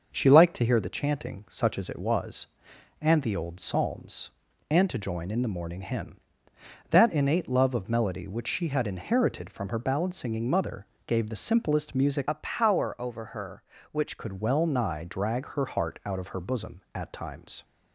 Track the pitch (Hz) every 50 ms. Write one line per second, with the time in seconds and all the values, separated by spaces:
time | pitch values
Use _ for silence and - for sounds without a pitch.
0 | _ _ - - - 135 139 156 175 175 - - 120 113 123 113 92 101 - -
1 | - 143 151 139 - 95 95 92 104 - - - - 113 - 98 92 - - -
2 | 92 110 117 95 - 110 - - - _ _ _ _ - - - - _ _ _
3 | 151 156 165 151 127 120 101 87 82 85 85 90 - - - 156 135 82 67 -
4 | - - - - - - _ _ _ _ _ _ _ _ 151 175 196 185 - 110
5 | - - 87 85 82 90 107 117 123 117 95 87 85 85 87 95 98 - 131 110
6 | 82 - - - _ _ _ _ _ _ _ _ - - - - - _ - 180
7 | 220 226 - 151 139 139 151 180 - - 127 127 131 127 127 110 92 - 117 120
8 | 117 98 87 90 87 87 98 117 117 - - - 175 156 131 143 113 104 92 90
9 | - - 233 254 226 139 - - - - - - 101 98 117 113 117 131 131 147
10 | 175 190 170 - - 120 110 113 117 120 156 190 165 - - - - _ _ _
11 | _ - 117 117 110 107 107 113 - - 226 117 226 156 147 151 151 - - 131
12 | 135 143 135 139 131 - 156 - - - - - 233 214 196 165 131 110 - -
13 | 123 123 113 117 110 107 - 113 101 92 95 - _ _ - - - - - 147
14 | 147 - - - - 98 95 95 104 113 135 151 170 165 139 127 113 90 80 76
15 | 82 87 - 95 98 110 117 127 139 - - 147 135 - - - 85 82 - -
16 | _ 101 98 90 90 - - 95 87 101 131 110 - 76 76 90 _ _ _ 95
17 | 85 - - - 87 78 71 80 - - - - - _ _ _ _ _